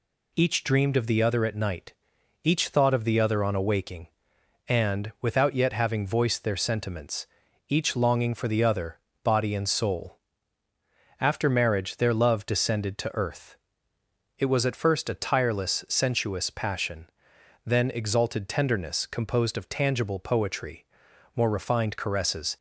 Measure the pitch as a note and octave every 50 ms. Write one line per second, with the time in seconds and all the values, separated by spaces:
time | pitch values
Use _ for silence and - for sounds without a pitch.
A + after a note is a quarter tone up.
0 | _ _ _ _ _ _ _ - E3+ E3+ - - - - C3+ C#3 C#3 C#3 C3 C3+
1 | A2+ A2+ A2 A2 A2 A#2 A#2 A#2+ A2 A2 G#2 G#2+ G#2+ G#2 F#2 - _ - _ _
2 | _ _ _ _ _ _ _ _ _ D#3 F3 - - - - D3+ C#3 C3+ C3 A#2+
3 | A2 A#2 A2 A2 A2 G#2+ A2 G#2 G2+ G2+ G2+ G2 G2 G#2 G#2 G2 - - F#2 E2
4 | E2 _ _ _ _ _ _ _ _ _ _ _ _ - B2+ A#2 A2 G#2 G2 G2+
5 | G2+ G#2+ - _ - A#2 - C3 C#3 D3 C#3 B2+ B2 C3 A2+ A2 A#2 A2 A2+ G#2+
6 | G2+ F#2 A2+ A#2 A#2+ A2+ - - - A2 G2+ - - - A2+ G#2+ - G2 F2 D#2+
7 | D2 - - - - _ _ _ _ _ _ _ _ _ C#3 D#3+ D#3 - - B2
8 | A#2+ A#2+ A#2+ A#2+ A#2+ A#2+ A#2 - - A2+ G#2+ A2 A2+ A2+ G#2+ G2 E2+ E2 - _
9 | _ _ _ _ _ A#2 A2 A2 G#2+ G#2 G#2 G2+ G2+ F#2+ - - A#2 G#2 F#2 E2+
10 | - F2+ - _ _ _ _ _ _ _ _ _ _ _ _ _ _ _ _ _
11 | _ _ _ _ C3 C#3 D3+ - - C#3+ B2+ B2 A#2+ A#2 G#2 G2 F#2+ - - -
12 | A#2+ A#2+ A#2 A2 A#2+ B2 A#2 G#2 - - G#2+ - - - A2 G#2 G2 G2 G2 -
13 | - - - A2 G2 D#2+ - - - - - _ _ _ _ _ _ _ _ _
14 | _ _ _ _ _ _ _ _ C#3 C3+ C3 B2 A2+ B2+ A#2 - - D#3+ D#3+ C#3+
15 | - - F#2+ - - - C#3+ C3 B2+ A#2+ A2 G2 F#2+ F#2 - - - _ - -
16 | - B2+ B2 - - G#2+ F#2+ F2+ - - _ - - G#2 F#2+ - - - E2+ D#2+
17 | E2+ _ _ _ _ _ _ _ - - - _ _ A2 A#2 B2 B2 C3 - A#2+
18 | G#2+ G#2+ G2+ A#2 A#2+ A2+ - A2+ G2+ - - - C#3 C3 A#2+ G2 E2+ D2 - -
19 | - - - - A2+ - - A#2+ A#2+ A2+ - - F#2+ _ - - C#3+ C#3 C3+ A#2
20 | A#2 G2+ G2 F#2 _ - B2 A#2 G#2+ F#2+ - - - D#2 D#2 - _ _ _ _
21 | _ _ _ - - _ _ B2 A#2 A2+ G#2 F#2+ - - B2 A#2 A2+ G#2+ G#2 -
22 | - G#2+ G2 G2 F#2+ - - - - - - _